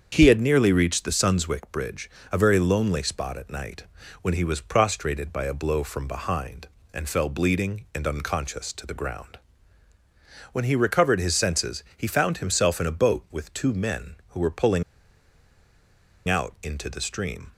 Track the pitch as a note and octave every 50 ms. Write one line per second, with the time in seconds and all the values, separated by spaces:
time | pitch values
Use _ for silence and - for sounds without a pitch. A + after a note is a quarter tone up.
0 | _ _ - - D3+ C3+ A#2 A2 A#2 C#3 D3 C#3 A#2 G2+ F#2 F2+ F2 E2+ - -
1 | - - - - - G2 F#2 F2+ E2 D#2+ C#2 C2 - _ - D2+ C2 A#1 - -
2 | - - - - - - - F2+ G#2 G#2+ G2+ F#2+ F2 F2+ G2 G#2 A2 G#2+ F2 D2
3 | C#2 - - - C2+ C2+ C2 - - - C#2+ C#2 C#2 G#1+ - - - - - -
4 | - - - - - F#2+ E2+ F2 F2 E2 D#2 D2 - - - A2+ A2 G#2+ - -
5 | - D#2 C#2+ C#2+ C#2+ D2+ - C2+ C2+ C2+ C#2 C#2+ D2+ D#2 D#2 D2+ C#2+ - - D2
6 | C#2 C2+ - - - - F2+ D#2 C2 B1 - A#1+ - - _ _ - _ - C#2+
7 | D#2 - - F2 D2+ D2 C#2 D2 F2 F2+ F2+ - G2 G2 G2+ G#2+ - _ - D2+
8 | D2 D2+ D2 D2 C#2 - - D#2+ C#2+ - - - - - - - - - C#2 C2
9 | C2+ C2 A#1 G1+ - - - - _ _ _ _ _ _ _ _ _ _ _ _
10 | _ _ _ _ _ _ - - - - - B2+ A#2+ B2 C#3 B2 A#2+ A2 - F3
11 | E3+ C#3+ A#2 F#2 F2 F2 E2 - A2+ F#2+ E2 - - A#1+ A#1 - - - - _
12 | - G#2+ - D3 D#3+ F3+ E3+ - - F2+ - - F#2 F2 E2+ - E2+ E2 D#2+ E2
13 | B2 A#2+ C#2+ B1+ - _ - D#2 D2 - _ - - C3+ A2 F#2 G2+ A2 F2 A#1+
14 | A#1+ - - - _ _ - F2+ E2+ E2 - - - A#2 G2 F2 F2 _ _ _
15 | _ _ _ _ _ _ _ _ _ _ _ _ _ _ _ _ _ _ _ _
16 | _ _ _ _ _ F2+ F#2 E2+ B1+ - - - - D#2+ D2+ C#2+ - - - F2+
17 | - - - - G2 D#2+ A1+ G1+ - - _